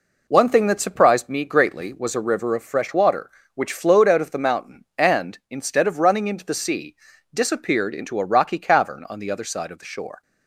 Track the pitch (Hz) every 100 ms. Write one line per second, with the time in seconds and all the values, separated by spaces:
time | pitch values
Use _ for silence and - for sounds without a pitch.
0 | _ _ _ 156 240 233 208 202 202 -
1 | 143 123 - 139 143 147 120 - 92 135
2 | 120 123 113 110 117 113 - 135 120 170
3 | 196 87 - _ _ - 135 - 165 196
4 | 208 165 156 143 135 120 - - _ -
5 | 165 135 87 - _ 131 - 135 185 151
6 | 170 208 208 190 - 147 - 131 151 _
7 | _ _ _ 147 254 302 - 127 101 -
8 | - 113 95 117 151 165 - 160 92 69
9 | - 104 101 98 113 95 85 82 - -
10 | - - _ _